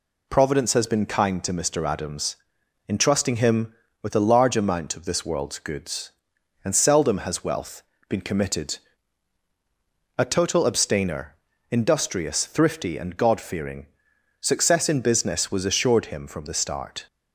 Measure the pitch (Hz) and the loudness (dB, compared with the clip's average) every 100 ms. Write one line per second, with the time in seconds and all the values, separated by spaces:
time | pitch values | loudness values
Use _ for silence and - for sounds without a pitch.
0 | _ _ _ - 135 139 117 127 107 110 | _ _ _ 2 4 4 2 0 2 0
1 | 101 - 98 92 - 87 80 87 78 76 | 0 0 0 0 -4 -4 -4 -4 -4 -4
2 | 76 73 - - _ _ _ _ - 104 | -6 -6 -8 -8 _ _ _ _ -6 2
3 | - 143 - 117 120 113 113 _ _ _ | 2 2 0 2 4 2 -2 _ _ _
4 | 107 107 104 120 131 113 101 87 76 - | -2 2 6 6 6 2 0 -2 -4 -8
5 | 85 87 - 76 71 - - 71 - - | -6 -6 -4 -4 -4 -10 -8 -10 -8 -12
6 | - _ _ _ _ _ 95 - 147 147 | -12 _ _ _ _ _ -2 2 4 4
7 | 139 95 92 87 - 67 - - _ _ | 4 0 -4 -6 -4 -6 -6 -16 _ _
8 | _ 101 - 101 101 87 73 - _ _ | _ -6 -2 0 0 -2 -6 -10 _ _
9 | _ _ _ _ _ _ _ _ _ _ | _ _ _ _ _ _ _ _ _ _
10 | _ - 123 - 170 175 117 107 - 104 | _ -2 0 2 2 2 2 0 0 0
11 | 92 73 - _ _ _ _ 117 113 151 | 0 -4 -10 _ _ _ _ 0 2 0
12 | - 98 76 - - - 156 - 98 76 | 0 -4 -4 -4 -4 2 2 0 -6 -6
13 | 90 85 117 107 - 87 71 69 71 _ | -8 0 2 2 -2 -8 -8 -10 -16 _
14 | _ _ _ _ - 139 - 233 - 143 | _ _ _ _ -2 0 2 2 2 0
15 | 117 117 110 80 - 98 92 - 127 113 | 2 0 0 -4 -4 -2 -2 0 4 2
16 | - 73 71 85 76 87 - 69 - - | 2 -12 -10 -12 -8 -6 -4 -6 -8 -14
17 | - _ _ | -18 _ _